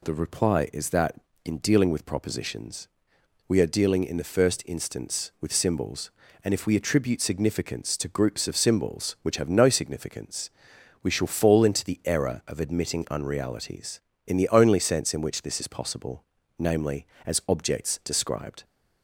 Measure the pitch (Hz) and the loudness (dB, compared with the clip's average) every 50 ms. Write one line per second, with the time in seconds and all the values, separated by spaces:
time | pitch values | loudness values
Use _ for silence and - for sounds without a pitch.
0 | - - 78 76 85 - - - 113 110 101 80 73 - - 73 73 - - 87 | -6 -6 -4 -4 -4 -6 -2 0 2 4 4 2 0 0 -4 -8 -6 0 0 0
1 | 82 - - - _ _ _ _ _ 82 82 - - 101 107 104 95 90 80 73 | 0 0 -4 -10 _ _ _ _ _ -8 -8 -4 0 4 4 4 4 4 0 -2
2 | - - - 67 - 76 62 62 57 - - 53 55 53 - - - _ _ _ | -4 -6 -8 -6 -6 -6 -8 -8 -8 -8 -10 -10 -12 -12 -14 -16 -16 _ _ _
3 | _ _ _ _ _ _ _ _ _ _ 95 95 87 80 - 104 101 98 95 92 | _ _ _ _ _ _ _ _ _ _ 4 4 4 4 4 2 2 2 2 0
4 | 92 - 85 85 85 - - 95 92 90 - - - - 87 80 - - - - | -2 -2 -4 -6 -6 -4 2 2 2 2 2 -2 -8 -10 -8 -8 -8 -8 -8 -8
5 | 60 - - - - - _ _ - 78 - - - 92 85 69 58 52 - - | -8 -6 -6 -8 -8 -10 _ _ -8 -4 -2 0 0 0 0 -2 -4 -8 -8 -12
6 | - - _ _ _ - _ _ _ 98 101 92 - 107 107 98 - - - 147 | -14 -14 _ _ _ -20 _ _ _ -2 -2 0 2 2 0 2 2 2 0 2
7 | 123 127 117 - - - 95 92 107 110 - - 87 - - 62 - - - - | 2 2 -2 -2 0 -4 0 0 0 0 0 -2 -6 -6 -8 -8 -6 -6 -6 -6
8 | - 85 _ - 107 107 - - - - - - - 120 113 98 64 50 - - | -6 -6 _ 2 2 2 2 -2 -6 -4 -2 2 2 4 4 2 0 -4 -6 -8
9 | - - - _ _ 82 - - 73 73 90 107 123 135 123 - - - 67 64 | -8 -10 -10 _ _ -4 -4 -4 -2 2 4 6 6 6 4 2 -2 -6 -8 -10
10 | - - - - 55 _ - - - - _ _ _ - - - - _ _ _ | -10 -12 -12 -12 -14 _ -10 -12 -12 -12 _ _ _ -20 -20 -20 -20 _ _ _
11 | - 92 - - 92 82 - - - 107 104 110 113 107 101 - - - 101 _ | -2 -2 0 0 -2 -2 0 4 8 8 8 8 8 4 2 0 -4 -4 -8 _
12 | _ - 87 78 69 64 62 - _ - 76 76 80 71 85 85 82 - - 82 | _ 0 0 0 0 -2 -4 -6 _ -12 -6 -6 -4 -2 -2 -2 -2 -2 -4 -6
13 | 80 - - 76 71 69 71 69 67 64 60 57 - - 50 50 - - - - | -4 -4 -6 -6 -4 -4 -4 -4 -4 -6 -8 -10 -10 -12 -14 -12 -12 -14 -14 -16
14 | _ _ _ _ _ - 90 92 92 - 113 113 117 113 104 90 - - 87 78 | _ _ _ _ _ -2 2 2 2 6 8 8 8 8 6 4 2 0 -2 -2
15 | - - - 80 78 76 - - - 73 - - - - - - - - - - | -2 -2 -4 -2 -4 -4 -6 -6 -8 -8 -8 -8 -8 -10 -10 -10 -8 -8 -10 -8
16 | - 65 64 - _ _ _ _ _ _ _ - 82 82 82 80 76 73 69 69 | -10 -12 -12 -12 _ _ _ _ _ _ _ -4 -2 0 0 0 -2 -4 -4 -6
17 | - _ _ _ - 87 82 - _ - 90 80 - - - - - - - - | -10 _ _ _ -8 -4 -4 -4 _ 0 -2 0 0 -4 -4 -4 -4 -8 -8 -8
18 | _ - 73 - - - 65 53 - - _ - - _ _ _ _ _ _ _ | _ -6 -4 -4 -4 -4 -6 -6 -8 -12 _ -18 -20 _ _ _ _ _ _ _